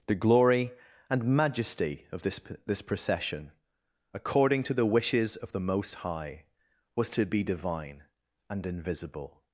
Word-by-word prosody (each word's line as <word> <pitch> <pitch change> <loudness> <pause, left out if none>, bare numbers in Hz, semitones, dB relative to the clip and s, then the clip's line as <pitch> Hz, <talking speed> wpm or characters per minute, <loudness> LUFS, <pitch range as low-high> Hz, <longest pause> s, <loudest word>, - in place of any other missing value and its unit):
The 105 - +2
glory 125 +4 +5 0.4
and 130 -2 0
majesty 125 - +1
of - - -10
this - - 0 0.3
this - - 0
procession, 75 -1 -2 0.6
according 135 -1 +2
to 135 - -1
the 120 -3 +2
wishes 115 0 +3
of - - -11
the 95 - -4
Most 95 +1 0
High, 80 -4 -8 0.5
was 120 -1 +2
to 115 -2 +3
be 105 +2 -1
divine 80 -6 -6 0.4
and 100 -2 -6
invisible. 90 -3 -7
110 Hz, 140 wpm, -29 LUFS, 90-125 Hz, 0.6 s, glory